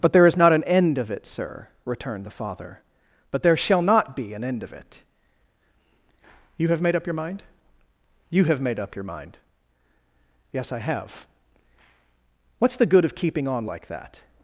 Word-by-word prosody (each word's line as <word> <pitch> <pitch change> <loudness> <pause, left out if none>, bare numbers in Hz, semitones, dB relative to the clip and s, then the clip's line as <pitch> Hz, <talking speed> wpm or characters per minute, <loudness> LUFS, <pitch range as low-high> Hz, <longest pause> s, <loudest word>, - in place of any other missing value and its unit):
'But 165 - +3
there 180 -1 +10
is 170 - +7
not 170 -1 +8
an 160 0 +4
end 175 -5 +3
of 120 -4 -4
it, - - -7
sir,' - - -9 0.2
returned 120 -5 -7
the 105 - -14
Father. 105 -3 -11 0.5
'But 135 - -4
there 170 -2 +6
shall 185 +2 +3
not 200 -7 +3
be 115 -6 -8
an 105 +2 -9
end 125 -3 -5
of - - -13
it. - - -20 1.6
You 165 - 0
have 170 -1 +1
made 175 0 +2
up 170 0 -2
your 170 - -4
mind? 165 +5 -7 0.9
You 185 +2 +3
have 160 -4 +1
made 125 -4 -3
up 100 - -8
your 100 - -8
mind?' 95 - -12 1.1
'Yes, - - -6
I - - -5
have. - - -7 1.3
What's 250 +2 +2
the 245 - +4
good 190 -5 +6
of - - -4
keeping 160 -5 -2
on 125 -4 -3
like 110 - -10
that? - - -13
160 Hz, 185 wpm, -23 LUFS, 125-175 Hz, 1.6 s, there